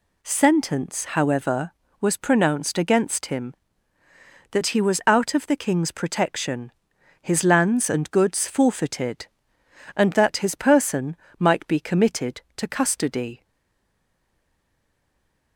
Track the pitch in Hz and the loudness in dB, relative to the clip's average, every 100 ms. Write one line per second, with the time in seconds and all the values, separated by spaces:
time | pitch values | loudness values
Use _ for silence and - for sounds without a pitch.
0 | _ _ - - 285 320 - 139 - - | _ _ -8 2 4 4 0 -6 -6 -10
1 | - - 143 139 139 127 165 _ _ _ | -4 0 2 0 0 -2 -4 _ _ _
2 | 202 - - 247 165 147 160 - 175 226 | -4 -2 0 2 2 0 -4 -4 2 2
3 | - - - 131 123 - _ _ _ _ | 2 -8 -6 -8 -8 -14 _ _ _ _
4 | _ _ - - _ 202 196 226 196 185 | _ _ -20 -20 _ -4 0 0 0 0
5 | - 220 233 294 - 285 - 180 165 - | 2 2 2 -4 -2 -4 0 -2 -2 -4
6 | 170 - 190 - - 123 120 _ _ _ | -8 -2 -4 -4 -6 -8 -10 _ _ _
7 | _ _ - 170 180 175 175 240 - 156 | _ _ -4 0 4 4 4 0 0 -2
8 | 151 196 190 - - - 262 - 151 - | 0 2 2 0 -4 2 2 2 -6 -4
9 | 123 - - _ _ _ _ _ - - | -6 -6 -16 _ _ _ _ _ -12 0
10 | 202 214 214 - 196 - 269 285 - 139 | 2 4 0 0 -6 -2 4 4 4 -4
11 | 135 160 _ _ 175 170 - 156 - 180 | -6 -10 _ _ 2 2 0 -4 0 2
12 | 220 - 165 - _ - - - 262 - | 2 0 -8 -8 _ -12 -10 -4 -2 -2
13 | 143 131 120 120 _ _ _ _ _ _ | -4 -4 -8 -12 _ _ _ _ _ _
14 | _ _ _ _ _ _ _ _ _ _ | _ _ _ _ _ _ _ _ _ _
15 | _ _ _ _ _ | _ _ _ _ _